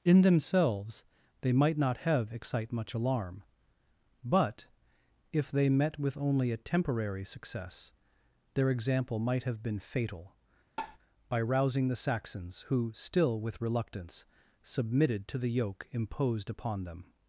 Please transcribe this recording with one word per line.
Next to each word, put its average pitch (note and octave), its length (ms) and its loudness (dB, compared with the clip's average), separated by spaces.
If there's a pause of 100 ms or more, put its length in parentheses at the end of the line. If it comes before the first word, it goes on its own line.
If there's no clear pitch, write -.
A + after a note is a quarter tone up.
In F3+ 180 10
themselves D3+ 800 2 (380)
they B2+ 100 2
might C#3+ 260 4
not C3 200 2
have B2 340 0
excite A#2 400 -6
much A#2 220 -4
alarm, A2+ 500 -2 (800)
but, B2 420 0 (640)
if D3+ 200 -2
they C#3 180 4
met C#3+ 300 2
with C#3 180 -2
only C#3 340 2
a A#2 60 -2
temporary A2+ 680 -2
success, - 680 -12 (600)
their C3+ 160 2
example B2+ 500 0
might B2 240 0
have A2+ 200 -4
been A2 160 -4
fatal, F#2+ 560 -6 (920)
by A#2 140 0
rousing C3 460 2
the B2+ 80 0
Saxons, G#2 720 -6
who A#2 260 0
still B2 480 0
with A2+ 200 -6
reluctance A2+ 640 -4 (360)
submitted A#2+ 680 0
to - 100 -8
the B2 120 -2
yoke A#2 420 -2
imposed A#2 580 -2
upon G#2 340 -6
them. F2 220 -10 (240)